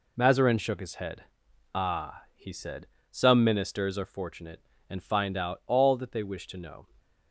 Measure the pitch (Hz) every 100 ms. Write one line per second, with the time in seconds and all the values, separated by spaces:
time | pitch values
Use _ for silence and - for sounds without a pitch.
0 | _ - 123 131 131 113 - 92 92 -
1 | 87 85 - _ _ _ _ 95 92 82
2 | 76 - - _ 98 90 80 69 - _
3 | _ - 127 123 117 104 95 - 98 95
4 | 95 - 87 - 82 - _ _ _ 98
5 | - 104 98 95 87 - - 127 135 127
6 | 123 113 101 95 - 92 82 - - _
7 | _ _ _